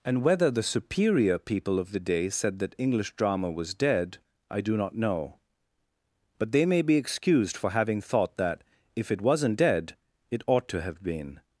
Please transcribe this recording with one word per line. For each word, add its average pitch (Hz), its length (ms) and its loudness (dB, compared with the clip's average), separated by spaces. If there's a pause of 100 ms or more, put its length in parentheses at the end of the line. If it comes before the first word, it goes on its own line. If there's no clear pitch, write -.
And 127 200 0
whether 170 260 4
the 117 140 0
superior 123 720 2
people 98 400 -2
of 92 140 -4
the 101 80 -4
day 90 300 0
said 98 300 -4
that 95 180 -6
English 123 380 -2
Drama 95 360 0
was 82 220 -6
dead, 95 440 0 (320)
I 104 120 -4
do 107 140 -2
not 101 200 -2
know; 92 420 -2 (1000)
but 110 120 -2
they 143 140 4
may 180 160 2
be 156 140 4
excused 135 600 2
for 98 160 -2
having 107 300 0
thought 101 360 -2
that, 87 260 -2 (320)
if 113 160 -4
it 98 100 -2
wasn't 127 360 0
dead, 92 380 0 (360)
it 117 160 -6
ought 123 220 2
to 87 120 -4
have 87 220 -8
been. 76 380 -6 (180)